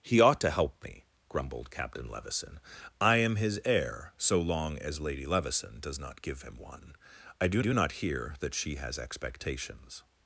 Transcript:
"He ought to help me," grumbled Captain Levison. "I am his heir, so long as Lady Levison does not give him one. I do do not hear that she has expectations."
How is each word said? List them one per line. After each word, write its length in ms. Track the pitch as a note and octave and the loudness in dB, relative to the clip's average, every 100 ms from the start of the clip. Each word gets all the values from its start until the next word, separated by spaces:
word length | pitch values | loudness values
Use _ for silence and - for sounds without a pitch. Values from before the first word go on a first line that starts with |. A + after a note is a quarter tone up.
"He 180 | - A#2 | 4 8
ought 220 | A#2 D3+ | 8 8
to 80 | F2 | 2
help 340 | D#2+ D2+ - | 4 2 0
me," 220 | - - _ _ _ | -14 -14 _ _ _
grumbled 420 | - C2+ B1 A#1+ | -4 -4 -8 -8
Captain 380 | - A#1 - A#1+ | -8 -6 -6 -8
Levison. 500 | G#1+ - - - D#2 - - - _ | -10 -4 -6 -6 -14 -18 -18 -18 _
"I 180 | G#2+ A#2 | 6 6
am 180 | A2+ | 4
his 260 | G#2+ A2 G2+ | 2 2 0
heir, 480 | B2+ G#2+ A#1+ A1+ D2 - | 2 2 2 -6 -14 0
so 240 | - F#2+ | 4 4
long 360 | E2+ E2 D#2 D2+ | 4 0 -2 -4
as 200 | D2 D2+ | -6 -4
Lady 260 | D2+ C2+ | -4 -4
Levison 540 | C2+ F#2 C#2 - - A1+ | 0 0 2 -2 -4 -10
does 200 | C#2+ C#2 | -8 -8
not 220 | C2+ - | -10 -8
give 200 | - C2 | -8 -8
him 140 | A1+ | -12
one. 400 | G#1+ G#1+ B1+ D2+ - - - - - | -14 -14 -16 -16 -20 -20 -20 -20 -2
I 80 | F#2 | 2
do 160 | G2+ | 2
do 160 | A2+ | 2
not 200 | C3 D#2 | 2 2
hear 420 | - F#2+ C2 A#1 D2+ | 0 -2 -2 -4 -6
that 140 | D2 | -4
she 220 | - - C#2+ | -4 -4 -6
has 220 | B1+ C2+ | -6 -8
expectations." 1040 | A#1+ - B1 - D#2 C2+ - A#1 - - _ _ | -8 -8 -8 -6 -6 -6 -8 -12 -16 -18 _ _